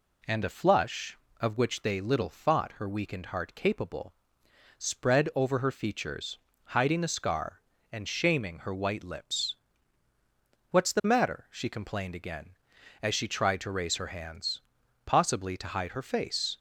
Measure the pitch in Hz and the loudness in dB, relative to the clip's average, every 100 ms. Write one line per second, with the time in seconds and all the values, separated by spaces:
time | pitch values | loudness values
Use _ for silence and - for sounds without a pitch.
0 | _ _ - 110 92 - 170 175 104 - | _ _ -2 -2 -2 2 4 6 4 -6
1 | - - _ _ 117 107 120 - 110 98 | -10 -14 _ _ -2 0 0 0 -2 -2
2 | 101 135 87 - - 156 - - 101 104 | 0 0 0 0 2 2 0 -6 -4 -4
3 | 98 95 90 92 85 - - - 95 76 | -4 -6 -6 -6 -6 0 0 0 -4 -6
4 | - _ _ _ _ _ - _ - - | -10 _ _ _ _ _ -20 _ -8 0
5 | 127 127 156 - 131 131 135 - 110 - | 4 6 4 2 2 2 0 -2 -4 -4
6 | - 71 - - _ _ - 117 139 165 | -6 -6 -8 -12 _ _ -2 2 4 2
7 | 165 - - 80 - - _ _ _ 113 | 0 -2 0 0 -2 -10 _ _ _ -8
8 | 98 - 170 156 98 82 101 95 98 107 | -6 0 2 2 0 -6 -6 0 0 -2
9 | 90 82 - - - - _ _ _ _ | -6 -12 -4 -2 -2 -6 _ _ _ _
10 | _ _ _ _ _ _ _ 180 180 - | _ _ _ _ _ _ _ 2 4 2
11 | 202 247 180 - - - 117 - 101 104 | 4 4 4 -2 -12 -6 -6 -4 -6 -4
12 | 92 87 87 80 82 - _ _ - - | -4 -8 -8 -10 -12 -20 _ _ -20 -4
13 | 110 - - - 98 95 104 95 85 - | -2 0 -2 2 2 2 -2 -4 -2 -2
14 | 90 90 80 82 - - _ _ _ _ | -4 -8 -10 -8 -6 -6 _ _ _ _
15 | - 151 170 113 95 92 92 98 90 131 | 4 4 4 0 -2 -4 -4 -4 -4 -6
16 | - 240 139 - - - | -2 -2 0 -2 -4 -4